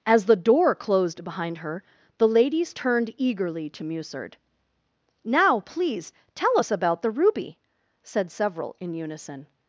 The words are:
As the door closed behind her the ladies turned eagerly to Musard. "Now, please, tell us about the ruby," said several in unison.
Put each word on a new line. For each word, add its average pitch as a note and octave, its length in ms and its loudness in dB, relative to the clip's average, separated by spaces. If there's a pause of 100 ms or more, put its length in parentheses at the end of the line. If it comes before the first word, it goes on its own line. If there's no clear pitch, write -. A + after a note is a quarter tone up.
As A3 200 4
the A3 100 8
door A#3 380 4
closed F#3 500 0
behind E3+ 360 -8
her D#3+ 240 -8 (340)
the A3+ 100 4
ladies C4+ 440 0
turned A#3+ 460 -2
eagerly F#3 500 -4
to - 160 -12
Musard. D#3 540 -8 (880)
"Now, C4+ 380 2
please, C4+ 520 -6 (220)
tell A#4 240 2
us - 120 0
about F3 320 0
the A3 100 -2
ruby," D#4 460 0 (460)
said F#3+ 260 -4
several E3 520 -4
in F3 120 -6
unison. D#3 540 -10 (200)